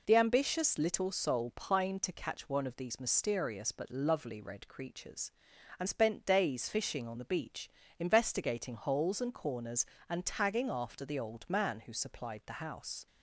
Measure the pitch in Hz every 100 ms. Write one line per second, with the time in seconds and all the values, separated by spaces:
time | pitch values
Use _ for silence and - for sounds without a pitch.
0 | - 226 226 247 277 - 311 - 170 -
1 | 185 - - 127 120 - - 190 190 190
2 | - - - - - 139 135 - 127 -
3 | 156 - 208 208 139 101 104 - - 127
4 | 147 156 123 107 101 101 - - 135 -
5 | - - - _ - - - - 185 -
6 | 220 - - 190 170 127 - 139 - 139
7 | 117 117 123 180 120 - - - - _
8 | 175 220 233 - 143 120 - 117 - 139
9 | 170 208 240 240 151 123 117 120 - -
10 | - 175 - - 202 214 262 131 120 -
11 | 139 143 110 113 - 151 185 110 - 113
12 | 131 - 120 110 - 113 160 127 - -
13 | - _